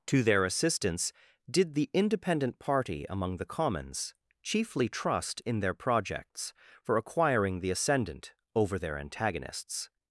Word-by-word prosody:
To 135 -2 +5
their 100 -4 +6
assistance 95 - +2 0.4
did 180 -3 +3
the 150 0 +1
Independent 175 - +2
party 130 - 0
among 90 -1 -3
the 95 - -6
commons 80 - -2 0.3
chiefly 215 - +1
trust - - -1
in 115 -1 -2
their 95 -3 0
projects - - -1 0.3
for - - +2
acquiring 110 - +2
the 95 +1 -1
ascendant 125 +6 0 0.2
over 100 -3 +2
their 75 -4 -4
antagonists. 70 0 -4
110 Hz, 130 wpm, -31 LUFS, 95-150 Hz, 0.4 s, their